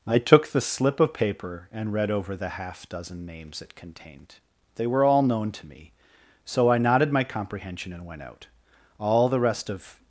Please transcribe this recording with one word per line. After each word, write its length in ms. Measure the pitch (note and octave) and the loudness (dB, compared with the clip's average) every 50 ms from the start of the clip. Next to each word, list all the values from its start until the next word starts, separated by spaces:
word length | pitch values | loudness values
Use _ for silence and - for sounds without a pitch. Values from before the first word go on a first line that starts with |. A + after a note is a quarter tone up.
| _ | _
I 100 | A2+ A#2 | 2 0
took 340 | A#2+ - - D#3 D3 D3+ - | 0 8 8 8 8 8 2
the 100 | - C#3 | -4 -2
slip 380 | - - - - C3 C3+ C#3 - | -2 -2 -4 0 0 0 2 2
of 140 | D#3+ D3 - | 0 0 2
paper 540 | - A2+ G#2 G2 - - F2+ F2 E2+ F2+ _ | -2 -2 -2 -2 -6 -10 -12 -12 -14 -16 _
and 220 | - A2 A2 G#2+ G#2 | -10 -8 -6 -4 -2
read 160 | G#2+ G#2+ G2+ | -2 0 0
over 260 | G#2 G#2 F#2 G2 G2 | 0 -2 -2 -6 -8
the 140 | F#2 G2 F2+ | -6 -6 -8
half 400 | - G2 F#2 F#2 F2+ - - _ | -8 -8 -10 -12 -12 -16 -16 _
dozen 360 | - F2 F2 E2+ F2+ F2 F2 | -12 -12 -10 -10 -12 -12 -12
names 360 | E2+ E2 D#2+ D#2+ D#2 D2+ - | -12 -14 -14 -16 -16 -16 -16
it 140 | D#2+ _ - | -16 _ -18
contained. 600 | - - F2 E2 - - D#2+ C#2+ C#2 C#2+ _ - _ _ _ _ _ _ _ _ | -18 -18 -18 -18 -18 -20 -20 -20 -20 -20 _ -20 _ _ _ _ _ _ _ _
They 120 | - A#2 | -4 -4
were 160 | A#2+ B2 C3+ C#3 | 0 2 4 4
all 180 | C#3 C#3 C#3 | 4 4 4
known 300 | C#3 B2+ A#2+ A2 G#2+ G#2+ | 4 4 2 0 -2 -4
to 160 | G2+ - - | -8 -10 -18
me; 240 | D2+ C#2 C2+ D#2+ - _ _ _ _ _ _ _ _ _ _ _ | -18 -20 -20 -20 -20 _ _ _ _ _ _ _ _ _ _ _
so 280 | - - C3 B2 A#2+ | -4 0 4 4 6
I 80 | A#2+ A#2+ | 4 4
nodded 320 | A#2+ A#2+ B2 B2+ B2+ - | 4 4 4 4 4 2
my 120 | C#3 C3+ B2 | 2 -2 -2
comprehension 680 | - - A2 G2+ - - G2 F#2+ F#2+ F2+ E2+ - F#2 F2+ | -2 -6 -8 -8 -6 -10 -10 -10 -10 -12 -10 -10 -12 -12
and 140 | F2 F2 | -12 -12
went 160 | E2+ E2 D2+ C#2 | -14 -14 -14 -14
out. 240 | A#1+ A1 _ - _ _ _ _ _ _ _ _ _ _ | -16 -16 _ -20 _ _ _ _ _ _ _ _ _ _
All 320 | _ G#2+ G#2 A2 A#2 B2 B2 | _ 0 2 4 4 4 4
the 100 | C3 B2+ | 2 2
rest 300 | A#2+ A#2 A2 - - - | 2 0 0 -2 -6 -8
of 260 | G2+ F2+ - - - _ _ _ | -8 -8 -10 -20 -20 _ _ _